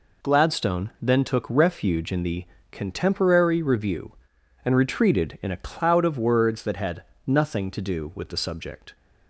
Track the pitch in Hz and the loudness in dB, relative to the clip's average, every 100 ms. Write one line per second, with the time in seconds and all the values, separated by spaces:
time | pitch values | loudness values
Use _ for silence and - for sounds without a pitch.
0 | _ _ 139 143 160 - 107 90 101 _ | _ _ 2 4 4 0 -2 -2 -4 _
1 | 120 131 131 127 - 120 175 - 101 82 | 2 2 2 -2 0 2 2 2 0 0
2 | 82 92 87 87 - - _ - 95 - | -2 -4 -2 -4 -8 -20 _ -10 -8 -2
3 | 185 196 185 175 170 170 151 117 101 85 | -2 2 4 4 4 2 0 0 0 -4
4 | - - _ _ _ _ 127 127 127 - | -8 -18 _ _ _ _ 2 2 2 2
5 | 226 110 80 - 101 90 - - 165 175 | 2 4 0 -4 -6 -6 -10 -2 2 2
6 | 170 139 117 117 113 110 - 90 95 85 | 2 0 0 2 2 0 -6 -4 -6 -8
7 | - _ - 143 151 107 95 101 98 85 | -14 _ 0 0 0 -2 -4 -6 -4 -4
8 | 76 - 87 - - 80 76 65 - - | -6 -8 -8 -6 -6 -8 -10 -14 -20 -20
9 | _ _ | _ _